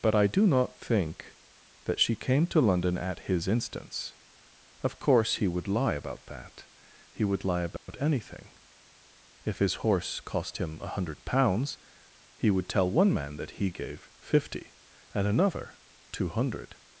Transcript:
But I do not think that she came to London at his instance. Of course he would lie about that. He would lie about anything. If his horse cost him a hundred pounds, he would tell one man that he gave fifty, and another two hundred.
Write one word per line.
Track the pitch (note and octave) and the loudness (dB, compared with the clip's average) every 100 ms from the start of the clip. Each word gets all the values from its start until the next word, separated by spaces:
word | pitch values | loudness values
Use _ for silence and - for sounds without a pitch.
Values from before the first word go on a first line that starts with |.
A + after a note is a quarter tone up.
But | A2+ | 4
I | G#2 G2+ | 4 4
do | E3+ G#3+ | 4 4
not | C3 B2 - | 4 2 -4
think | - A2 D#2+ - - - - - - - | 0 2 2 -4 -14 -20 -20 -20 -20 -10
that | - - | -4 0
she | - | 0
came | A2 - C3+ F3 | 0 2 2 4
to | E3 | 4
London | A#2 F2+ F2+ F2 | 4 4 2 0
at | F#2 F2 - | -2 -6 -2
his | F2+ F2 | 0 2
instance. | A#2+ - - - - - - - - - - - - | -2 -2 -10 -10 -10 -10 -14 -20 -20 -20 -20 -20 -6
Of | B2+ - | -6 -2
course | - B2 A2 | 4 4 4
he | - G2 | 0 0
would | F2 F2+ | 0 -2
lie | G#2+ C3 | 0 0
about | D2+ C#2+ B1 - | -2 -6 -10 -12
that. | C2 B1+ - - - - - - | -14 -14 -18 -20 -20 -20 -20 -20
He | - | -2
would | G#2 G2 | 0 0
lie | F#2 F2 | 0 0
about | E2+ - - - | -2 -6 -12 -2
anything. | D3 C#3 - - - - - _ - - - - - - | 0 0 -2 -16 -16 -20 -20 _ -20 -20 -20 -20 -20 -8
If | - G2+ | -6 0
his | G2 | 0
horse | - A#2 F#2 - - | 2 2 2 0 -10
cost | - F#2 E2+ - | -4 -4 -4 -6
him | E2 D#2 | -6 -6
a | F2 | -6
hundred | - F2 D2+ | -4 -4 -6
pounds, | - B2+ B2 F#2+ C#3+ - - - - - - - | -2 2 2 2 -2 -8 -18 -20 -20 -20 -20 0
he | A2 | 2
would | F#2+ F2+ | 2 0
tell | G#2 F#2 | 0 2
one | A2+ G3+ | 4 2
man | G#2 C#2+ D2+ | 2 -2 -8
that | D#2 | -10
he | - F#2+ | -2 -2
gave | E2+ C2 D2 - - | -2 -8 -10 -16 -20
fifty, | - D3+ - - - - - - - | 0 0 0 -12 -12 -20 -20 -20 -6
and | G#2+ G2+ | -2 0
another | A2 G3 - - - - - - | 2 0 -2 -10 -16 -20 -20 -16
two | - F2+ | -4 -2
hundred. | G#2+ C3+ D#2 A#1 - - - | 0 -2 -4 -10 -18 -20 -20